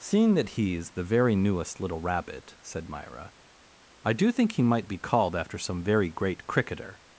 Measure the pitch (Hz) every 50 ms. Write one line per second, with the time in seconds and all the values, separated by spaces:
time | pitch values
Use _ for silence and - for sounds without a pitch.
0 | - - - 208 226 226 202 170 120 - - - 107 95 90 82 85 - - 92
1 | 87 87 110 120 123 123 107 95 95 104 98 87 80 - - - 98 90 85 82
2 | 82 90 87 85 82 - 67 67 - - - - - - - 82 78 - 73 71
3 | - - 60 58 80 - - - - - - _ - - - _ - _ - -
4 | - 113 113 113 185 240 233 - 240 214 - - 123 120 117 117 98 - 98 87
5 | - - - 120 104 87 87 87 80 - - 95 - - 92 90 85 101 107 107
6 | 98 85 80 - 101 95 90 - - - - 139 120 - 113 110 113 95 98 -
7 | - - -